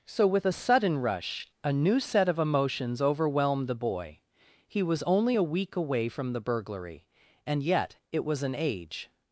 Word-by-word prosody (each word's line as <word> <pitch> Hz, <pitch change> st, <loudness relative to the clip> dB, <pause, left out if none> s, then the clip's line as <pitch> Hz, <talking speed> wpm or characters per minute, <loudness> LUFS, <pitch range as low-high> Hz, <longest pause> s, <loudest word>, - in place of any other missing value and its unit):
So 215 Hz, -3 st, +3 dB
with 195 Hz, 0 st, +1 dB
a 190 Hz, -, +4 dB
sudden 200 Hz, -, +3 dB
rush, 125 Hz, -3 st, -3 dB
a 145 Hz, -, 0 dB
new 165 Hz, -, +3 dB
set 215 Hz, -7 st, +2 dB
of 170 Hz, -2 st, +1 dB
emotions 135 Hz, -5 st, 0 dB
overwhelmed 140 Hz, -2 st, +2 dB
the 125 Hz, -, -2 dB
boy. 90 Hz, -10 st, -5 dB, 0.5 s
He 205 Hz, -, -1 dB
was 165 Hz, -3 st, -1 dB
only 215 Hz, +7 st, +3 dB
a 215 Hz, -, +4 dB
week 180 Hz, +4 st, -2 dB
away 135 Hz, -9 st, 0 dB
from 125 Hz, +1 st, -5 dB
the 120 Hz, -, -3 dB
burglary; 105 Hz, -7 st, -6 dB, 0.4 s
and 150 Hz, -1 st, -1 dB
yet 180 Hz, +5 st, 0 dB, 0.2 s
it 160 Hz, -, -1 dB
was 150 Hz, -2 st, -2 dB
an 135 Hz, -2 st, -2 dB
age. 105 Hz, -, -4 dB
145 Hz, 180 wpm, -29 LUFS, 125-180 Hz, 0.5 s, a